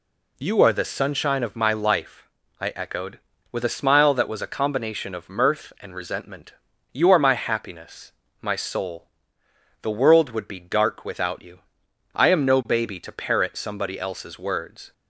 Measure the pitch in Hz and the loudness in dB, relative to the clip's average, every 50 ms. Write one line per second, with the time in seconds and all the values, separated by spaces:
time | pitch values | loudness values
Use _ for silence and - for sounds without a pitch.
0 | _ _ _ _ _ _ _ _ 131 170 220 214 156 117 104 101 92 - - - | _ _ _ _ _ _ _ _ -6 0 4 6 6 6 6 2 -2 -4 -2 -2
1 | 135 143 143 - - 147 139 135 127 107 - 113 113 107 110 107 104 107 101 87 | -2 -2 0 -2 -2 -2 0 0 -2 -4 -2 2 2 2 2 2 2 2 0 0
2 | 80 - - - _ _ _ _ _ _ _ _ 98 101 - - 92 - - 90 | -2 -10 -20 -20 _ _ _ _ _ _ _ _ -8 -6 -6 -6 -10 -6 -6 -8
3 | 92 95 95 - _ _ _ _ _ _ - 120 - 117 - - - 135 139 147 | -6 -8 -12 -16 _ _ _ _ _ _ -6 -4 -2 -2 -4 0 2 4 6 6
4 | 147 147 139 127 117 - 110 101 104 - - - 139 147 139 123 113 110 107 - | 6 4 4 2 -2 -2 -4 -8 -8 -8 -4 -2 -2 -2 -2 -4 -6 -6 -8 -8
5 | - 101 92 87 - - 92 107 123 139 151 151 - - - _ - 98 90 92 | -8 -8 -8 -10 -10 -10 -2 0 0 0 0 -2 -10 -20 -20 _ -16 -12 -12 -12
6 | 90 - 101 101 - - 98 87 - - _ _ _ _ _ _ _ _ _ 131 | -8 -6 -8 -8 -8 -10 -16 -16 -16 -20 _ _ _ _ _ _ _ _ _ 2
7 | 160 180 190 160 143 135 127 113 - - 110 110 - 95 87 82 82 - - - | 4 6 6 6 6 2 2 0 -2 -4 -4 -4 -4 -10 -16 -16 -18 -18 -20 -20
8 | - - _ _ _ _ _ _ - 107 101 95 - - - 110 98 90 85 85 | -20 -20 _ _ _ _ _ _ -4 -4 -4 -4 -6 -4 -4 -4 -4 -4 -8 -12
9 | _ _ _ _ _ _ _ _ _ _ _ _ _ _ _ _ - 113 107 107 | _ _ _ _ _ _ _ _ _ _ _ _ _ _ _ _ -6 -6 0 4
10 | 127 151 165 165 151 131 113 113 98 - 101 90 90 90 104 107 107 110 - - | 6 8 8 8 6 2 -4 -8 -8 -6 -14 -14 -8 -2 2 2 2 2 0 -6
11 | - 101 92 - 92 90 90 - 85 87 90 90 _ _ _ _ _ _ _ _ | -10 -10 -4 -4 -4 -4 -4 -6 -12 -20 -20 -20 _ _ _ _ _ _ _ _
12 | _ _ _ - 120 151 185 165 139 131 131 135 123 113 120 117 117 - 98 87 | _ _ _ 2 4 4 4 2 4 2 2 2 2 0 0 0 0 -4 -6 -12
13 | - - - - - - 117 107 92 92 - - - 110 104 98 101 92 95 - | -12 -14 -12 -12 -4 -2 0 0 0 -2 -4 -8 -8 -8 -6 -6 -6 -6 -4 -6
14 | 95 95 92 - - 87 85 - 92 98 95 85 82 85 - - - - _ _ | -6 -6 -8 -8 -12 -14 -14 -8 -6 -4 -4 -4 -6 -10 -18 -20 -20 -20 _ _
15 | _ | _